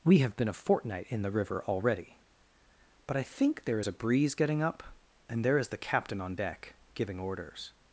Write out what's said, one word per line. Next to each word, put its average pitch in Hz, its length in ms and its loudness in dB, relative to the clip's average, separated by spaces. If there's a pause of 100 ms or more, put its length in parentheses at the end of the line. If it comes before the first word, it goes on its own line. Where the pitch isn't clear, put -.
We 180 160 8
have 127 160 2
been 120 120 2
a 101 60 0
fortnight 101 580 -2
in 107 140 -2
the 98 80 -2
river 101 360 -2
already. 98 520 -2 (880)
But 131 80 -2
I 131 60 -2
think - 420 0
there 113 160 0
is 101 100 -2
a 92 60 -4
breeze 135 400 2
getting 151 280 0
up, 165 220 -4 (460)
and 117 120 -2
there 131 160 4
is 127 120 -2
the 104 80 -6
captain - 420 -2
on 92 160 -6
deck, 87 400 -6 (220)
giving 95 240 -4
orders." 92 540 -10 (200)